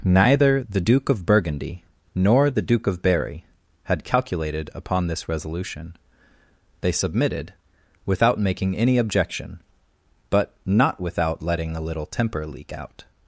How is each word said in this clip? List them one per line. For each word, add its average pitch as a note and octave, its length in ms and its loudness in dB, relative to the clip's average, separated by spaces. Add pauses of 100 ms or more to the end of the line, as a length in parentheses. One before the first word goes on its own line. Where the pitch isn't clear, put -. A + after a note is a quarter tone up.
Neither C3 600 4
the G2+ 180 -2
Duke A2+ 300 2
of G2+ 180 -2
Burgundy D#2+ 560 0 (320)
nor A#2+ 360 4
the A#2+ 120 -2
Duke A#2 240 0
of F#2 160 -2
Berry D#2 400 0 (420)
had E2 200 -2
calculated D#2+ 680 -2
upon F2+ 340 -2
this E2 200 -6
resolution; E2 720 -6 (840)
they F2+ 120 0
submitted, F#2 600 -2 (520)
without A2 340 2
making F#2+ 380 0
any B2 200 2
objection, F#2+ 600 -2 (720)
but G2 240 0 (100)
not G#2+ 360 2
without D#2+ 420 -2
letting E2 320 -2
a E2 60 -6
little D#2+ 260 -6
temper G2+ 400 -4
leak D2+ 240 -14
out. D2 340 -14 (220)